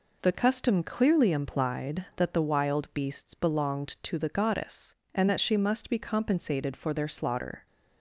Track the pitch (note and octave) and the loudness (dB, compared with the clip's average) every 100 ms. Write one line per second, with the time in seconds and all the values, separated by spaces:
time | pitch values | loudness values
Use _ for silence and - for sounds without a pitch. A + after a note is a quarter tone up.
0 | _ _ F3+ - B3 C4 - F#3+ E3 - | _ _ 0 4 2 4 2 2 0 2
1 | C4+ D#4+ A3 D3+ C#3 - B2+ B2+ C3 D#3+ | 4 6 4 2 0 0 -2 -2 -4 -6
2 | F3+ - F3 E3+ D3+ D3 C#3+ D3 C#3+ - | -8 -2 0 2 2 2 2 0 -2 -4
3 | C#3 - - - E3+ D3+ C#3+ C#3 C#3+ - | -4 -6 -14 -2 0 2 0 -2 -6 -8
4 | - D#3+ D#3 - A3 - - - - _ | -6 -4 -2 0 0 0 -4 -12 -16 _
5 | _ - F#3+ F#3+ - G#3+ G3+ A3+ - A3+ | _ 0 2 2 0 0 0 -2 -4 -6
6 | - G#3+ A3 F3+ - C#3 C#3 C3+ D#3+ D3 | -2 -2 0 -2 0 -2 -4 -4 -4 -2
7 | D3+ - C3+ B2 C2 - _ _ _ _ | -4 -2 -2 -2 -4 -10 _ _ _ _